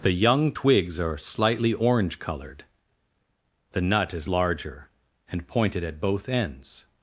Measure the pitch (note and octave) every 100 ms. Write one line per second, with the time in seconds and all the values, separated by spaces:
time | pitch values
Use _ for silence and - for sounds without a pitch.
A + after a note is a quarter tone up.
0 | G2+ F2+ A2 C#3 D3+ - C3+ A#2 F2 E2
1 | E2 D2+ - - A2 A2+ A#2 A2 A#2 A#2+
2 | F2+ - - D2+ C2+ D2 - _ _ _
3 | _ _ _ _ _ _ _ - F2+ G#2
4 | F#2 E2+ E2+ F2+ F2+ E2+ D2+ C#2 - _
5 | _ _ _ F2+ D#2 A#2+ G#2 F2 E2+ D2+
6 | G2 G2+ - B2+ F#2 C2 - - - _